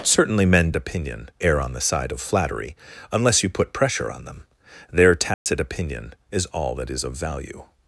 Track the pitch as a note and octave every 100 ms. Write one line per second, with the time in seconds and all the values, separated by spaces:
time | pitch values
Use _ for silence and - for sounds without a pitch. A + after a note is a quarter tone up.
0 | - - E3+ G#2 F#2+ F2+ E2 D2+ - F2
1 | C#2 A1 A#1+ _ F2 D2 B1+ B1 - D2
2 | B1+ B1 - G2 D#2 G#1+ A#1 - - -
3 | - A2 B2 A2 F#2+ - G#2 - C3+ -
4 | A#1 B1 B1+ - - _ _ - - F2
5 | F#2 F2 - G2+ - - - - D#2+ A#1
6 | A1+ - _ F#2+ F2+ E2+ C2 B1+ C2 B1+
7 | B1+ B1+ D#2+ C#2 C#2 - - _